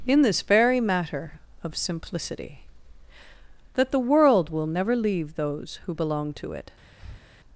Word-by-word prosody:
In 285 +3 +6
this 205 - +3
very 240 +5 +5
matter 165 -7 -3 0.2
of 160 - -8
simplicity, 170 -2 -6 1.1
that 260 0 +1
the 275 - +1
world 260 - +5
will 155 -1 -4
never 185 +9 -1
leave 185 -9 -2
those 150 -2 -6
who 175 - -5
belong 150 -2 -3
to - - -10
it. - - -12
175 Hz, 135 wpm, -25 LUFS, 155-240 Hz, 1.1 s, In